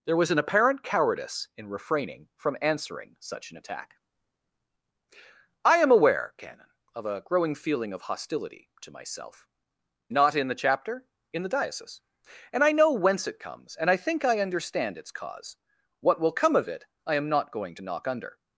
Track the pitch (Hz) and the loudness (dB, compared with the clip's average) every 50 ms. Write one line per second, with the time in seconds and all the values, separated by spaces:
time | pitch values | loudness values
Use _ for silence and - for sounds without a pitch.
0 | _ - 165 165 170 156 175 151 147 - - 208 226 262 277 269 - - - 185 | _ 0 2 2 4 4 2 0 0 2 2 4 4 4 2 0 -4 -2 0 2
1 | 151 120 98 71 65 - - - - _ _ - 107 101 101 98 - - 160 147 | 2 2 0 -2 -4 -10 -10 -12 -12 _ _ -16 -10 -10 -10 -10 -4 -2 -2 -2
2 | 127 85 65 - 78 _ _ _ - 151 135 - - 151 156 143 - - 85 62 | -2 -6 -10 -16 -20 _ _ _ -4 -4 -4 0 -2 -2 -2 -2 -6 -10 -12 -12
3 | 50 - _ _ - - - - - - 82 80 - - 98 - - _ _ _ | -12 -14 _ _ -14 -12 -12 -12 -12 -16 -18 -18 -12 -12 -12 -12 -12 _ _ _
4 | _ _ _ _ _ _ _ _ _ _ _ _ _ _ _ _ _ _ _ _ | _ _ _ _ _ _ _ _ _ _ _ _ _ _ _ _ _ _ _ _
5 | _ _ - - - - _ _ _ _ _ _ _ 247 330 349 320 277 247 214 | _ _ -20 -20 -20 -20 _ _ _ _ _ _ _ 4 4 6 6 8 8 8
6 | 151 135 95 67 60 - _ - - 69 62 _ - _ _ _ _ _ _ 120 | 8 8 6 4 -2 -8 _ -18 -18 -18 -18 _ -20 _ _ _ _ _ _ -8
7 | 107 107 101 98 95 - 175 180 170 156 143 - - 156 147 123 113 104 95 92 | -6 -6 -6 -6 -4 0 0 0 0 0 -4 -6 -4 -4 -2 -2 -4 -6 -8 -10
8 | - - 98 - - _ 160 143 98 80 - - _ _ _ _ - 80 71 64 | -6 -8 -8 -8 -6 _ -6 -6 -6 -8 -14 -18 _ _ _ _ -20 -18 -18 -16
9 | - - - - 57 57 - - _ _ _ _ _ _ _ _ _ _ _ _ | -14 -14 -12 -12 -14 -16 -18 -20 _ _ _ _ _ _ _ _ _ _ _ _
10 | _ _ 117 143 143 147 147 151 135 131 123 123 - 135 135 135 _ 214 240 262 | _ _ 2 4 4 4 4 0 -2 -2 -4 0 2 0 0 0 _ -8 -10 -10
11 | _ _ _ _ _ _ - 165 185 190 262 277 - 82 - - - - - - | _ _ _ _ _ _ -8 -6 -4 -2 -2 -2 -2 -4 -8 -12 -14 -16 -20 -20
12 | _ _ _ _ _ - - - - - - 247 285 302 302 302 311 320 277 208 | _ _ _ _ _ -20 -20 -20 -20 -6 0 2 4 4 6 6 6 4 4 4
13 | 170 190 196 180 - - - _ - 85 64 - 64 - - - 160 170 185 180 | 2 2 2 2 -4 -8 -8 _ -14 -14 -14 -14 -16 -20 -6 -2 2 2 2 2
14 | - 311 330 311 - 254 233 214 196 190 180 170 - - - 175 127 104 87 80 | 0 -4 -2 0 0 0 2 2 0 -2 -2 -4 -6 -4 -4 -4 -4 -4 -6 -10
15 | 76 - _ - - 64 50 50 - - - _ _ _ _ _ _ _ _ _ | -16 -14 _ -12 -10 -10 -12 -14 -16 -18 -20 _ _ _ _ _ _ _ _ _
16 | - 160 175 165 160 160 160 - - 330 294 175 117 98 80 - - _ _ _ | 0 0 2 2 0 -2 0 2 0 2 2 2 0 -2 -10 -12 -14 _ _ _
17 | _ 165 156 147 147 151 151 143 - - - 113 101 87 82 101 95 92 87 80 | _ -4 -2 -2 0 0 0 0 0 -2 -6 -8 -8 -6 -10 -12 -10 -8 -8 -6
18 | - 131 131 120 - - - _ _ _ _ | -6 -6 -6 -6 -10 -14 -16 _ _ _ _